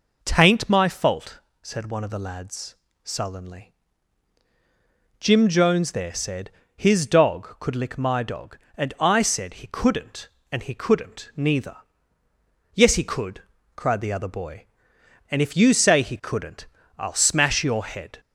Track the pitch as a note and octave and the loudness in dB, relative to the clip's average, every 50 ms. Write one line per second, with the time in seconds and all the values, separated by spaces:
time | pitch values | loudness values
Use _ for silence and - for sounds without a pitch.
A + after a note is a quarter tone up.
0 | _ _ _ _ _ - - - E3 F3+ A3+ A3+ - - G3 F#3+ F#3+ F3+ - - | _ _ _ _ _ -2 4 6 6 6 6 4 0 0 2 2 2 0 -2 0
1 | - C#3 G2 D#2 - - - - _ _ _ _ _ - - A#2+ A2 A2 A2+ G#2+ | 0 0 0 0 -8 -16 -20 -20 _ _ _ _ _ -12 -10 -10 -8 -8 -8 -8
2 | G#2+ G2+ A2 G2+ G2 F#2 F2+ F2+ F#2 G2 - - - - - _ _ _ _ _ | -6 -6 -8 -8 -8 -8 -10 -12 -12 -12 -14 -14 -14 -16 -18 _ _ _ _ _
3 | _ - - - G#2 G2 F#2+ F#2 F2+ F2+ F#2 F#2 G#2 _ _ _ _ _ _ _ | _ -12 -8 -8 -8 -8 -8 -12 -14 -14 -16 -18 -20 _ _ _ _ _ _ _
4 | _ _ _ _ _ _ _ _ _ _ _ _ _ _ _ _ _ _ _ _ | _ _ _ _ _ _ _ _ _ _ _ _ _ _ _ _ _ _ _ _
5 | _ _ _ _ - - G#3+ A3 A3+ G3+ E3 F3 F3 F3 F3 F3 F3 - - A2 | _ _ _ _ 4 4 6 6 6 4 4 4 4 4 4 2 0 -2 -4 -6
6 | F2+ E2+ - - - - F#2 F#2 G2 - _ _ _ _ _ - - G3 G#3+ F#3 | -6 -6 -8 -8 -8 -8 -8 -10 -10 -12 _ _ _ _ _ 0 2 2 4 2
7 | D3 - - E3 D#3 A2 E2 F2 - - - _ - - B2 B2 B2+ B2 - - | 0 4 6 6 6 6 2 -6 -12 -16 -18 _ -8 -6 -4 -4 -6 -6 -6 -4
8 | C3 C3 B2+ B2 A#2+ G#2+ F#2+ C2 - - - _ _ _ _ - D3 C3 - - | -2 -2 0 -2 -2 -4 -8 -10 -12 -18 -20 _ _ _ _ -6 -6 -6 -2 0
9 | D#3 E3+ G3+ A3+ G#3+ - - - G2 F2+ - - - - - - - B3+ - G2 | 2 2 2 2 2 0 -2 -4 -6 -10 -12 -18 -16 -12 -8 2 2 2 2 2
10 | D#2+ - - - - - _ _ _ _ - B2+ - - A#2+ - - - A3 - | -8 -8 -16 -18 -18 -18 _ _ _ _ -8 -8 -8 -10 -12 -8 2 2 2 2
11 | - - - - - - _ C#3 C#3+ D3+ D3+ C3+ - F#2+ F#2 - _ _ _ _ | 2 -14 -16 -20 -20 -14 _ -2 0 0 0 0 -2 -6 -18 -18 _ _ _ _
12 | _ _ _ _ _ _ _ _ _ _ _ _ _ _ _ G3 A#3 A3+ - - | _ _ _ _ _ _ _ _ _ _ _ _ _ _ _ 4 4 4 4 0
13 | D3 - - - G#2+ F#2 G2 - - _ _ _ _ _ _ - - C3+ A#2 G2+ | -2 -4 -6 -6 -6 -8 -10 -16 -20 _ _ _ _ _ _ -4 -2 -2 -2 -2
14 | A2+ G#2 G2+ G2 G2+ F#2+ - G2 F2+ D2+ D#2 - _ _ _ _ _ _ _ _ | -2 -4 -4 -4 -6 -6 -8 -8 -10 -10 -12 -18 _ _ _ _ _ _ _ _
15 | _ _ _ _ _ _ D3 C#3 D3 - - E3 G#3+ C4 B3 - - G3+ E3+ D3 | _ _ _ _ _ _ -2 -2 -2 0 4 4 6 6 6 4 6 6 4 4
16 | B2 - B2+ G#2 - - B2+ G#2+ F2 D#2+ - - - - _ _ _ _ _ - | 2 -2 -8 -10 -8 -6 -6 -6 -6 -8 -16 -18 -20 -20 _ _ _ _ _ -10
17 | G2+ F#2 - - - - - D#3 C#3+ C#3 - - - C#3 A#2 A2 G#2 - - G#2 | -10 -6 -2 0 0 0 2 2 2 2 0 -2 -2 -2 -2 -2 -4 -8 -12 -14
18 | E2 - - - _ _ | -14 -16 -20 -20 _ _